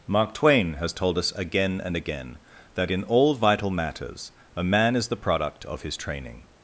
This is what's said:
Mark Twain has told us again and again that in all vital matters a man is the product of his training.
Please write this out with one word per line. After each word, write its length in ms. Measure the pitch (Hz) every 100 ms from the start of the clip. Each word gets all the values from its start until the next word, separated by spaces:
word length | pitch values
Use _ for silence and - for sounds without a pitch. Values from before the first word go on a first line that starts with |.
| -
Mark 260 | 104 110
Twain 400 | - 151 135 87 73
has 140 | 85
told 260 | - 92 87
us 120 | 87
again 460 | - 87 98 95 92
and 100 | 92
again 440 | 85 - 73 64 62 - - -
that 160 | - 90
in 140 | 92
all 320 | 98 120 147
vital 340 | 135 107 104 101
matters 600 | 90 80 - 62 - - - -
a 80 | -
man 320 | 90 101 117
is 140 | 123 113
the 140 | 113
product 400 | 98 80 76 -
of 180 | - 73
his 160 | 80 -
training. 480 | - 71 64 58 - _